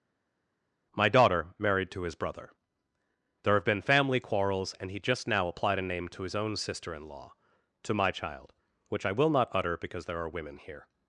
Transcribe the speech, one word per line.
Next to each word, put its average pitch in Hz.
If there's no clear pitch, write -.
"My 104
daughter 92
married 95
to 95
his 85
brother. -
There 101
have 98
been 104
family 135
quarrels, 98
and 95
he 101
just -
now 98
applied 98
a 95
name 90
to -
his 90
own 107
sister -
in 76
law, 69
to 110
my 95
child, 73
which 104
I 98
will 139
not 135
utter 87
because 85
there 85
are 82
women 76
here. -